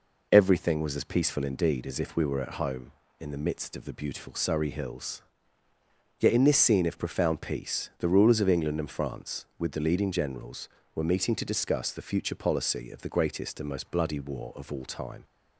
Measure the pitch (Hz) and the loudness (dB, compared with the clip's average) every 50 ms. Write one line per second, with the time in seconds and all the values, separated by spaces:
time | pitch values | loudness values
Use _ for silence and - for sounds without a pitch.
0 | _ _ _ _ _ _ - 104 95 95 92 85 - 87 80 78 78 73 69 71 | _ _ _ _ _ _ 8 8 10 8 4 4 4 0 0 0 0 -2 -2 -6
1 | - _ - 90 82 - - 73 69 69 69 - 87 82 73 64 62 69 65 71 | -8 _ 0 0 0 0 -2 -2 -2 -2 -2 0 2 2 2 0 -4 -6 -4 -4
2 | 76 - - 82 78 71 69 67 65 - - - 82 69 67 64 62 62 - _ | -6 -2 0 0 0 0 0 -2 -4 -4 -4 -4 -4 -4 -4 -6 -10 -16 -20 _
3 | _ _ _ _ 76 73 71 71 76 85 78 - - - - 67 57 71 65 - | _ _ _ _ -8 -8 -6 -2 -2 -2 -4 -4 -10 -12 -12 -10 -10 -10 -8 -6
4 | 73 71 - - - - - - - - 82 78 78 76 71 76 69 62 58 62 | -6 -6 -6 -8 -12 -10 -6 -4 -2 0 0 0 0 -2 -2 -4 -6 -6 -8 -10
5 | - - - - _ _ _ _ _ _ _ _ _ _ _ _ _ _ _ _ | -10 -12 -12 -12 _ _ _ _ _ _ _ _ _ _ _ _ _ _ _ _
6 | _ _ _ _ - 107 113 120 131 147 143 - - - 110 95 87 82 - - | _ _ _ _ 2 4 6 6 4 4 4 4 4 4 4 4 2 0 0 -2
7 | - 82 - - 87 82 82 80 - - 78 64 - - - - - - _ _ | -6 -4 0 2 2 2 2 -2 -4 -6 -6 -6 -4 -6 -8 -8 -8 -10 _ _
8 | - 85 90 98 104 117 117 110 104 92 90 85 80 76 73 78 76 71 - - | 0 4 6 6 8 8 6 4 4 4 4 4 2 0 0 -2 -4 -4 -2 -2
9 | 76 65 55 52 50 - - - - _ _ _ 85 78 - 78 76 80 85 90 | -2 -2 -4 -8 -12 -12 -12 -12 -12 _ _ _ -4 -2 -2 0 2 2 2 2
10 | 101 98 87 90 76 69 65 60 58 60 64 - - - _ _ _ _ _ 82 | 2 0 0 0 -2 -2 -4 -8 -10 -12 -12 -14 -14 -16 _ _ _ _ _ -2
11 | 80 82 90 98 - - 113 - 113 101 104 - - - 76 62 60 - - 73 | 0 2 2 2 2 0 -2 -2 -2 -4 -4 -4 0 -2 -2 -2 -2 -6 -8 -8
12 | - - 98 98 - - - - - 87 76 71 - - - 64 58 57 52 - | -6 -2 -2 -2 -2 -2 -8 -2 0 0 0 0 -2 -2 -4 -4 -6 -10 -14 -10
13 | - - - 85 80 76 - - - - - - 71 73 69 69 - _ - 87 | -10 -2 0 0 0 0 -2 -6 -10 -10 -8 -8 -6 -6 -6 -6 -8 _ -2 0
14 | 82 76 76 73 67 69 69 62 58 60 - 73 71 - 73 67 65 - - - | 0 0 -2 -4 -4 -6 -8 -8 -8 -10 -10 -12 -10 -8 -8 -8 -8 -8 -8 -8
15 | 67 58 53 53 - _ _ _ _ _ _ | -8 -8 -10 -14 -16 _ _ _ _ _ _